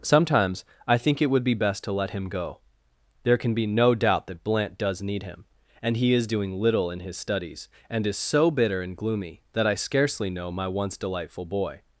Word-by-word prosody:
Sometimes 145 - +4 0.2
I 120 +1 +6
think 145 +4 +1
it 150 - +4
would 135 -1 +3
be 125 -1 +3
best 105 -3 -1
to - - -4
let 100 -1 -2
him 95 -1 -5
go, 90 -2 -6 0.6
there 120 0 +5
can 120 -2 -1
be 110 -1 0
no 120 +4 +5
doubt 115 - +2
that 85 -3 -12
Blant 105 -3 -1
does 100 -3 -2
need 100 0 -4
him, 90 -3 -13 0.4
and 115 0 0
he 125 +1 +4
is 120 -2 +4
doing 100 -4 -3
little 110 -4 +2
in 90 +1 -8
his 90 -1 -9
studies, 95 -4 -5 0.2
and 110 -2 -1
is 100 -1 -1
so 150 +7 +4
bitter 115 - +1
and 90 0 -8
gloomy 105 -6 -4
that 110 -1 +2
I 105 - +3
scarcely 135 -1 +1
know 90 -1 -6
my 95 +1 -4
once 100 0 -3
delightful 90 -2 -6
boy. 100 +3 -4
100 Hz, 215 wpm, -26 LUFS, 95-115 Hz, 0.6 s, I